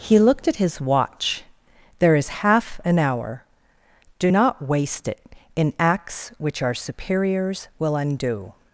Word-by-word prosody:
He 220 - +6
looked 245 +9 +5
at 330 - +3
his 180 -7 -1
watch. 135 -2 0 0.6
"There 170 -3 +6
is 145 -2 -1
half 215 +3 +3
an 175 0 +3
hour. 125 -5 -1 0.7
Do 180 - +2
not 205 - +3
waste 145 -1 -1
it - - -11 0.2
in 155 -3 +1
acts 170 +7 0
which 150 -2 -4
our 125 -1 0
superiors 190 - -3
will 155 -2 0
undo. 130 -8 -4
160 Hz, 145 wpm, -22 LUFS, 140-190 Hz, 0.7 s, He